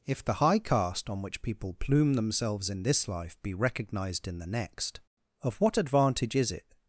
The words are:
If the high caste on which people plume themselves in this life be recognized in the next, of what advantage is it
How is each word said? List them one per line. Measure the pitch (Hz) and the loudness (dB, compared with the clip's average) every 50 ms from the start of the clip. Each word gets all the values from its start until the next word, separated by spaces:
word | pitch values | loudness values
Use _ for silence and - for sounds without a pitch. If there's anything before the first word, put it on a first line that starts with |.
| _ | _
If | - 135 - - | -4 -4 -2 -2
the | - 107 | -4 2
high | - 143 156 196 220 | 4 4 4 4 4
caste | 220 - 135 110 92 87 87 - - - | 2 2 2 2 2 0 -2 -6 -6 -6
on | 101 98 | -6 -6
which | 98 98 - - | -6 -6 -8 -6
people | - 120 107 - - 95 87 | -6 -6 -4 -4 -6 -8 -4
plume | - - - 139 147 151 143 139 | -4 0 2 4 4 4 4 2
themselves | 120 110 110 104 - 120 110 104 101 98 95 | 2 0 0 -2 -2 -2 -2 -4 -4 -4 -6
in | 98 95 92 | -6 -2 0
this | 123 147 - - | 2 2 2 0
life | - 92 85 85 82 - _ | -2 -6 -6 -6 -8 -12 _
be | - 101 92 | -8 -6 -2
recognized | 90 117 127 - - 110 101 - 101 95 95 90 - - | 0 -2 -2 0 -4 -8 -4 -4 -4 -4 -2 -4 -6 -6
in | 98 87 85 | -6 -8 -8
the | 82 | -6
next, | 87 104 120 101 - _ - - - _ - _ _ _ _ _ _ _ _ | -4 -4 -4 -4 -4 _ -8 -8 -8 _ -14 _ _ _ _ _ _ _ _
of | - 123 - - | -4 -4 0 2
what | 202 220 - | 2 2 4
advantage | 233 180 131 135 139 139 135 123 - 131 113 - | 2 0 4 4 4 4 4 4 0 -2 0 2
is | 139 127 - | 0 0 0
it | 92 - _ _ _ _ _ | -2 -8 _ _ _ _ _